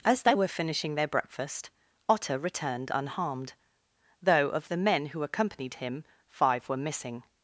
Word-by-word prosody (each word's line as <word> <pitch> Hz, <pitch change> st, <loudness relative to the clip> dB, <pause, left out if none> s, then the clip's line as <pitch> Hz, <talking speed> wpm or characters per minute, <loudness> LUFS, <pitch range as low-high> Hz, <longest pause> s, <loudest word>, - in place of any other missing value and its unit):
As 240 Hz, +3 st, +4 dB
they 235 Hz, -, +8 dB
were 195 Hz, -, +4 dB
finishing 160 Hz, -3 st, -2 dB
their 150 Hz, 0 st, +2 dB
breakfast -, -, -3 dB, 0.4 s
Otter 215 Hz, -11 st, +3 dB
returned 135 Hz, -6 st, -3 dB
unharmed, 135 Hz, -1 st, -3 dB, 0.7 s
though 165 Hz, -6 st, +6 dB
of 155 Hz, +1 st, -3 dB
the 170 Hz, -, -2 dB
men 180 Hz, -5 st, +3 dB
who 150 Hz, +1 st, -6 dB
accompanied 145 Hz, -5 st, -2 dB
him 130 Hz, +4 st, -7 dB, 0.2 s
five 125 Hz, -2 st, +2 dB
were 135 Hz, -, -1 dB
missing. 130 Hz, -4 st, -5 dB
150 Hz, 155 wpm, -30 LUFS, 135-175 Hz, 0.7 s, they